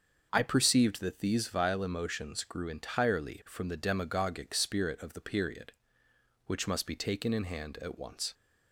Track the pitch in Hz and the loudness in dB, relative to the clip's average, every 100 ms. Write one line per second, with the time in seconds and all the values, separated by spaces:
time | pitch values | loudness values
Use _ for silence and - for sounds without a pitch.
0 | _ _ _ 131 123 131 - 131 120 101 | _ _ _ 2 4 4 6 6 6 2
1 | 92 - 98 117 113 92 90 98 95 85 | -6 0 2 2 0 0 2 2 0 -2
2 | 85 - 76 - - 87 85 78 - - | -2 -4 -6 -8 -6 -6 -4 -6 -4 2
3 | 123 90 73 - - - 90 82 98 95 | 4 4 -2 -10 -14 -6 -4 -2 0 0
4 | 85 92 95 82 - - - 101 90 - | 0 0 0 -2 -4 -2 0 2 0 -2
5 | 80 - - 104 87 - - _ _ _ | -8 -10 -2 0 0 -4 -16 _ _ _
6 | _ _ _ _ - 95 - 90 - - | _ _ _ _ -6 -2 0 -2 -2 -4
7 | - 101 117 110 92 82 76 71 76 - | -2 -2 0 0 -2 -6 -8 -8 -8 -8
8 | 64 62 - - _ _ _ | -12 -6 -8 -8 _ _ _